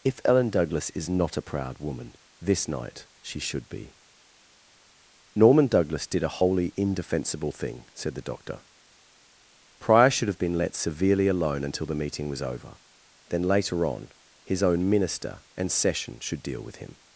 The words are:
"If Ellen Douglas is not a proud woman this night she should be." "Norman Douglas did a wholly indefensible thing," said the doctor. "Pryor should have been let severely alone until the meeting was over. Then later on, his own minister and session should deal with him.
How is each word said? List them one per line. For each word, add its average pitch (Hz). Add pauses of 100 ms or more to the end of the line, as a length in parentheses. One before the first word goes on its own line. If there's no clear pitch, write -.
"If 131
Ellen 123
Douglas 80
is 82
not 90
a 73
proud 65
woman 64 (240)
this 92
night 64 (160)
she -
should -
be." - (1400)
"Norman 131
Douglas 80
did -
a -
wholly 92
indefensible 85
thing," 60
said 71
the -
doctor. - (1160)
"Pryor 120
should 117
have 95
been 87
let 85
severely 95
alone 78
until 71
the 76
meeting 73
was 69
over. 62 (480)
Then 87
later 90
on, 55 (300)
his 95
own 90
minister 95 (120)
and 92
session -
should -
deal 62
with -
him. - (180)